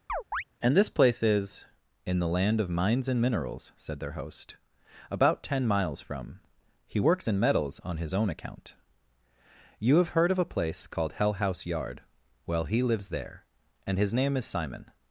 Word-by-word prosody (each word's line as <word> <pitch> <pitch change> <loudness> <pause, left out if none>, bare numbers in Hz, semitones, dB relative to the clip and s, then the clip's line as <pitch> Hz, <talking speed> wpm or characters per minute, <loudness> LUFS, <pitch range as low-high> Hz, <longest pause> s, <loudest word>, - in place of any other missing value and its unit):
"And 120 +4 +3
this 205 +2 +6
place 120 -2 +4
is," 100 -2 +3 0.4
"In 90 0 0
the 85 - 0
land 95 +6 +2
of 95 -5 -1
mines 105 +10 +1
and 125 -2 +1
minerals," 110 - -2
said - - -6
their - - -6
host; - - -10 0.5
"about - - +3
ten 135 -3 -1
miles 100 -8 0
from,. 65 -3 -10 0.5
He 105 - -2
works 165 - +3
in 100 -3 +1
metals 100 - +1
on 90 -3 -6
his 85 +2 -4
own 105 -1 +1
account. - - -11 1.0
You 130 +8 +5
have 175 -1 +4
heard 170 +2 +3
of 185 - +1
a 180 - 0
place 80 -1 -1
called 80 -2 -3
Hell 105 0 0
house 95 -3 -2
Yard; 80 -7 -5 0.5
well, 85 -1 -1
he 115 +7 0
lives 115 -5 +1
there; - - -7 0.4
and 95 -1 -2
his 105 +2 +2
name 135 +2 +2
is 130 - +2
Simon." 80 -7 -3
100 Hz, 180 wpm, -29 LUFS, 85-125 Hz, 1.0 s, this